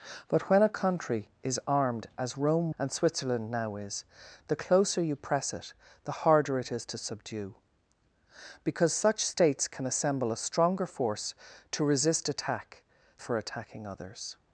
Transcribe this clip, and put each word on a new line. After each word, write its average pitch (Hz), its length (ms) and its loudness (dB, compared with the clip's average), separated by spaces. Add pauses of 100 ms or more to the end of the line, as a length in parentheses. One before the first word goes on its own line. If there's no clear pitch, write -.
(260)
But - 220 0
when 196 140 8
a 214 60 6
country 175 600 -2 (140)
is 127 240 -2
armed 127 400 2 (100)
as 127 200 -4
Rome 156 420 2
and 135 140 -2
Switzerland 123 580 0
now 113 260 -2
is, 101 280 -8 (420)
the 156 100 0
closer 190 460 4
you 151 140 0
press - 360 -2
it, 90 200 -12 (320)
the - 200 -8
harder 147 340 6
it 123 120 -6
is 117 160 -4
to - 120 -8
subdue; 104 580 -8 (1080)
because 160 280 2
such - 320 2
States - 420 2
can - 200 -6
assemble 127 440 0
a 113 60 0
stronger 175 500 0
force - 480 -4 (380)
to 151 120 -2
resist 147 440 2
attack - 560 -6 (320)
for 120 200 -4
attacking 107 500 -8
others. 95 500 -12 (160)